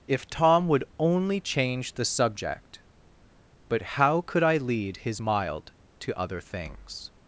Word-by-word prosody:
If 130 -3 -1
Tom 165 +3 +5
would 145 -4 +3 0.2
only 185 +5 +2
change 130 -7 -1
the 120 - -2
subject! 115 -2 -2 0.9
But 115 -1 0
how 140 +4 +3
could 170 -1 0
I 160 0 +5
lead 115 -9 -3
his 115 -1 -6
mild 110 -3 -3 0.3
to - - -6
other - - -5
things? - - -11
135 Hz, 140 wpm, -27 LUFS, 115-165 Hz, 0.9 s, Tom